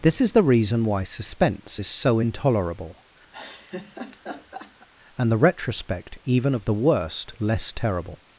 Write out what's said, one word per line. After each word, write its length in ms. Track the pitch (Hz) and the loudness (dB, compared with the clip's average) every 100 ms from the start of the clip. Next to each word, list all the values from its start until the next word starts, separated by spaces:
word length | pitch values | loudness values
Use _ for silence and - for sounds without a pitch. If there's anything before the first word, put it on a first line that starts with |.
This 160 | 160 - | 4 4
is 120 | 247 | 4
the 100 | 233 | 4
reason 420 | 160 120 104 117 | 6 4 4 0
why 200 | 113 101 | 0 0
suspense 760 | 95 - - - 135 - - - | -2 -2 -2 0 0 0 -8 -4
is 120 | 101 | -2
so 320 | - 135 113 | 0 2 2
intolerable, 880 | 117 - 143 110 87 85 82 - _ _ - - - - - 185 - - 226 - - - - - - _ - _ - - | 0 0 2 2 0 -6 -12 -14 _ _ -20 -18 -16 -18 -14 -14 -14 -16 -16 -14 -16 -16 -16 -16 -16 _ -20 _ -16 -2
and 120 | 117 | 0
the 60 | 113 | 4
retrospect 800 | 156 - - - - 90 - - | 2 2 -4 -4 -4 -8 -8 -12
even 320 | 131 127 127 127 | 0 0 2 -2
of 100 | 101 | -2
the 80 | |
worst 640 | 104 135 127 80 - - - | 0 2 2 -2 -8 -10 -4
less 320 | 107 110 - | -2 0 -2
terrible. 520 | - 117 92 85 82 _ | -2 -2 -2 -6 -14 _